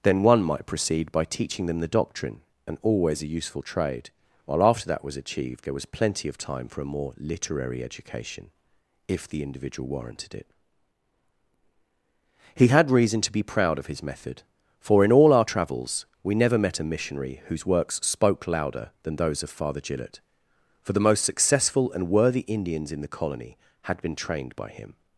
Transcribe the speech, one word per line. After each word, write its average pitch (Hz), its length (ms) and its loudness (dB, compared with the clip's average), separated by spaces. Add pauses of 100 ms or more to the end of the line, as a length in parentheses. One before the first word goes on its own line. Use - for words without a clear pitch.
Then 95 200 4
one 113 180 8
might 76 240 -2
proceed 80 460 -4
by 80 140 0
teaching - 420 -6
them 85 120 -2
the 82 220 0
doctrine, - 400 -8 (240)
and 80 160 -8
always 87 400 2
a 78 60 -8
useful 78 340 -6
trade, 69 480 -6 (360)
while 78 180 2
after 117 240 4
that 78 160 -4
was 69 140 -10
achieved 64 460 -8
there 69 100 -6
was - 240 -10
plenty 101 300 -2
of 71 100 -8
time 64 300 -8
for - 140 -10
a 71 100 -6
more 71 260 -6
literary 67 680 -6
education, - 680 -12 (580)
if 92 200 -4
the 76 160 -6
individual 65 440 -8
warranted 62 460 -10
it. - 140 -14 (2000)
He 123 120 8
had 143 220 6
reason 117 320 4
to - 100 -2
be 107 120 -2
proud 85 340 0
of - 80 -10
his 73 180 -10
method, 65 400 -10 (360)
for 101 260 6
in 107 60 4
all 147 220 10
our 120 120 6
travels 65 640 -4 (160)
we 98 100 0
never 117 240 4
met 101 220 0
a - 40 -4
missionary 69 640 -6
whose 85 200 -6
works 90 340 0
"spoke - 460 0
louder"' 76 420 -4 (140)
than 78 140 -6
those 78 260 -2
of 76 80 -10
Father 71 300 -6
Gillett; 65 380 -10 (600)
for - 120 -4
the 104 140 4
most 107 160 4
successful - 680 2
and 90 180 -4
worthy 120 320 4
Indians 85 500 -4
in 73 100 -8
the 73 140 -10
colony 60 400 -6 (280)
had - 200 -6
been 80 140 -6
trained 69 400 -8
by 53 140 -10
him. 52 260 -18 (240)